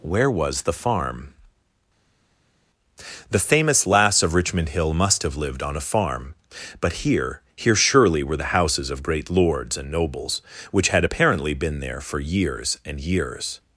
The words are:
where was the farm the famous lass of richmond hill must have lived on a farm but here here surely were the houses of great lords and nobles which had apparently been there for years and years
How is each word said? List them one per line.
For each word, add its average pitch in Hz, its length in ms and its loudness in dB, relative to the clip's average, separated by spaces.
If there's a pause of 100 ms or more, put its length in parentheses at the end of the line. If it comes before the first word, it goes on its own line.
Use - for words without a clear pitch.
where 117 280 2
was 73 320 -2
the - 100 0
farm 69 640 -4 (1900)
the - 100 2
famous 151 460 4
lass 101 380 4
of 82 100 0
richmond 85 360 0
hill 80 260 -2
must 95 260 2
have 73 160 -4
lived 69 240 -4
on 71 160 -4
a 73 100 -6
farm 69 460 -2 (480)
but - 240 -2
here 73 380 -2 (120)
here 113 200 2
surely 95 480 6
were 73 140 -4
the 71 200 -2
houses 78 320 0
of 69 140 -8
great 76 260 -4
lords 78 480 2
and 71 140 -10
nobles 71 500 -4 (300)
which 98 180 2
had 85 160 4
apparently 82 520 2
been 76 260 -4
there 65 200 -8
for 73 200 -6
years 71 680 -2
and 76 140 -10
years 80 600 -4 (160)